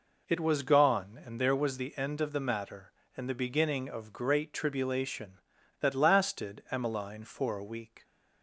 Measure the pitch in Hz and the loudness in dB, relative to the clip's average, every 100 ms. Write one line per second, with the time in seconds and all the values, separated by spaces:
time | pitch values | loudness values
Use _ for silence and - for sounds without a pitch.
0 | _ _ _ 165 160 147 127 143 143 113 | _ _ _ -2 2 0 6 8 8 4
1 | 95 120 151 117 127 135 143 127 127 - | -4 -14 -12 -2 0 2 0 -2 -6 -4
2 | 139 147 147 143 131 107 101 98 95 _ | -4 -2 -2 -2 0 -2 -4 -12 -16 _
3 | _ - 127 123 127 139 156 139 131 117 | _ -8 -6 -4 -2 0 0 0 -4 -8
4 | 107 98 123 147 156 - 147 135 131 131 | -10 -6 0 0 0 -4 -2 -2 -2 -2
5 | 131 - 98 92 _ _ _ _ 143 135 | -4 -8 -12 -16 _ _ _ _ -2 4
6 | 156 196 185 - 104 107 - 131 120 110 | 6 6 4 -4 -8 -8 -6 -4 -2 -2
7 | 101 107 110 - 127 104 101 113 113 - | -4 -10 -14 -4 -2 -2 -6 -8 -10 -20
8 | _ _ _ _ | _ _ _ _